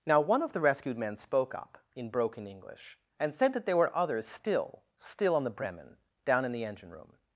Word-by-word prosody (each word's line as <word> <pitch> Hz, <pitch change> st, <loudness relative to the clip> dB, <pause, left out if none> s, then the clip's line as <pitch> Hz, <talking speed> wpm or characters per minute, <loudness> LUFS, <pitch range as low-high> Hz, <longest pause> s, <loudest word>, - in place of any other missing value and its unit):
Now 150 Hz, -1 st, +8 dB
one 215 Hz, -, +4 dB
of 330 Hz, -, -3 dB
the 190 Hz, -, -2 dB
rescued 140 Hz, -3 st, +2 dB
men 110 Hz, -3 st, -4 dB
spoke 130 Hz, +5 st, 0 dB
up -, -, -11 dB, 0.2 s
in 120 Hz, -3 st, -9 dB
broken 115 Hz, -3 st, -2 dB
English, 95 Hz, -1 st, -16 dB, 0.2 s
and 150 Hz, -1 st, -1 dB
said 260 Hz, -, +4 dB
that 240 Hz, -3 st, -5 dB
there 180 Hz, -2 st, +3 dB
were 170 Hz, -1 st, +4 dB
others 165 Hz, -10 st, 0 dB
still 110 Hz, -, -3 dB, 0.2 s
still 185 Hz, -5 st, 0 dB
on 150 Hz, -, +2 dB
the 120 Hz, -, -3 dB
Bremen, 100 Hz, -, -9 dB, 0.3 s
down 125 Hz, +1 st, +4 dB
in 125 Hz, -, -2 dB
the 115 Hz, -1 st, -4 dB
engine 100 Hz, -4 st, -11 dB
room. -, -, -19 dB
130 Hz, 220 wpm, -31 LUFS, 110-170 Hz, 0.3 s, Now